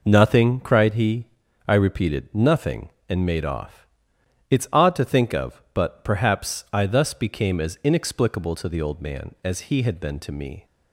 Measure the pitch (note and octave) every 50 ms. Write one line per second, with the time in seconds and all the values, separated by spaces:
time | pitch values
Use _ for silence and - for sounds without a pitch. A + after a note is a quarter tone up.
0 | _ G#2+ G#2 G#2 G#2+ - - A#2+ A#2 A#2+ B2 B2+ - - C3 A2 G#2+ A2 G#2 A#2
1 | A2+ G#2+ A2 A#2+ A#2 _ _ _ _ _ _ _ _ - G#2 G#2 G2 F#2+ - -
2 | F#2 E2 D2 C2+ B1+ - - G#2 A2+ C#3+ E3 - - D2+ A#1+ G#1+ - - _ _
3 | _ _ F2+ F2+ F#2 F2+ E2 D#2+ D2 D2 C2+ A1 G1+ - - _ _ _ _ _
4 | _ _ _ _ _ _ _ _ _ _ C#3 B2+ - - - D3 E3+ F3+ F3 -
5 | B2+ - - C3 A#2+ A2 - C#2 C2 B1 - - _ _ _ G2 F2 - - _
6 | _ - G#2 F2+ B2+ A2 G2 F#2+ - - - - - _ - G#2 G2+ F#2+ G#2+ C3
7 | D#3 - - _ A#2+ G2+ - - A2 G2 F#2 E2+ D#2 D#2+ F2+ _ - C#3+ E3 E3
8 | - - - - B2 A2 - G2 E2 E2+ E2 - - F2+ E2 E2 D#2 D2 D2 E2
9 | C#2+ D2 C#2 C2 - - - _ - F#2 F2+ - - - D3 C3+ A#2+ A#2+ F2+ E2+
10 | E2 D2 C#2+ C#2+ - - D2 C#2+ C#2+ C#2 C#2 - _ _ _ _ _ _